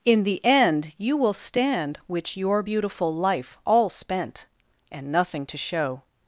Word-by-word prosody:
In 230 -3 +5
the 195 -2 -2
end 165 - +5
you 245 +8 0
will 240 -8 +2
stand 245 - -1
which 170 -2 -4
your 195 +2 0
beautiful 205 -5 -2
life 165 -6 -2
all 220 -1 +5
spent, 185 0 -6 0.4
and 140 -1 -10
nothing 170 -3 0
to 150 +1 -9
show. 140 -4 -3
185 Hz, 155 wpm, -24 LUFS, 155-215 Hz, 0.4 s, In